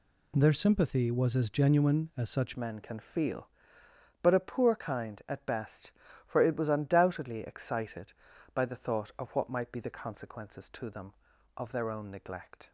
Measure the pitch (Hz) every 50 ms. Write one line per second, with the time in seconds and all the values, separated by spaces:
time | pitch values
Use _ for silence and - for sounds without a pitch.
0 | _ _ _ _ _ _ - 139 139 156 147 - - 208 214 196 165 - - 131
1 | 120 117 120 123 127 123 113 131 120 110 - - 139 143 147 147 143 143 143 156
2 | 160 160 _ - 117 - - 135 127 - - 127 120 117 110 107 - - 113 107
3 | - - - 170 160 123 - - - _ _ _ _ _ _ - - - _ _
4 | - _ _ _ - 175 180 190 185 - - - 254 233 220 - - - 139 123
5 | 113 110 104 - - - 143 - _ - 123 110 107 - - - - - _ _
6 | - - - - _ _ - 156 123 165 156 160 160 147 147 147 151 - 175 170
7 | 180 185 175 - 139 127 113 110 - - _ - - - 127 117 110 107 - 85
8 | - - _ _ _ - - - - - _ 131 127 120 127 - - - 117 110
9 | 104 - - - 131 - - 143 - - 131 123 120 _ - 123 107 113 - -
10 | - 117 104 - - - - 117 107 101 - 110 - - - - - 113 95 107
11 | 92 98 _ _ _ _ _ _ _ _ _ - 123 113 - 123 117 110 110 107
12 | 104 101 98 95 _ - 92 90 - _ - _ - -